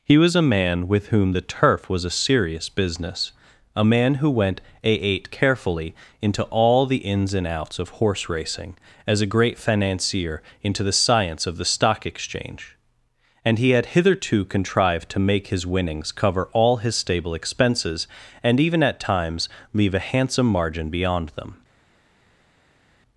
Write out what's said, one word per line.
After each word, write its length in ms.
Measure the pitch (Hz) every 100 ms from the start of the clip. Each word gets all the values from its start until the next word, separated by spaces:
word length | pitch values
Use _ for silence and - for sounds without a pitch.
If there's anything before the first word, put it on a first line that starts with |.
He 140 | - 147
was 180 | 170
a 60 | 175
man 460 | 151 98 90 87 87
with 200 | 104 -
whom 260 | 110 95
the 100 | 90
turf 480 | - - 147 95 -
was 140 | 92
a 60 | 87
serious 580 | - - 135 85 80 -
business; 640 | - 92 82 85 - - _ _ _ _ 104
a 80 |
man 300 | 110 117 123 143
who 140 | 151
went 320 | 120 95 90 - _
a 100 | 113
eight 380 | 110 101 95 -
carefully 640 | - 135 127 98 82 82 - - _
into 220 | 107 101
all 420 | - 113 117 127 135
the 180 | 135
ins 300 | 101 101 98
and 120 | 98 87
outs 320 | 82 76 -
of 120 | 87
horse 380 | - 110 95 -
racing, 480 | 82 78 - 87 - _ - -
as 140 | 104
a 60 | 104
great 320 | 113 117 -
financier 840 | - 107 98 92 - 98 82 78 - _
into 200 | 101 98
the 100 | 98
science 540 | - - 117 90 78 92
of 120 | 85
the 60 |
stock 420 | 87 - 117 107 -
exchange; 720 | - - - - - - _ _ _ _ _ _ _
and 140 | 113 113
he 120 | 127
had 240 | 123 -
hitherto 520 | 175 185 185 - 110 92
contrived 640 | 101 92 - 92 85 -
to 80 | 101
make 300 | 98 101 -
his 180 | 95 87
winnings 460 | 92 87 78 78
cover 360 | - 104 92 87
all 240 | 113 117 123
his 180 | 113 -
stable 380 | - 87 82
expenses, 760 | 82 - - 123 120 87 80 - - - -
and 160 | 120 127
even 240 | 165 165
at 180 | 135 -
times 500 | - 92 82 82 - - -
leave 200 | 107 101
a 120 | 92 -
handsome 400 | 131 131 - 123
margin 420 | 92 82 82 78
beyond 400 | 85 90 90 80 -
them. 220 | - - _ _ _ _ _ _ _ _ _ _ _ _ _ _ _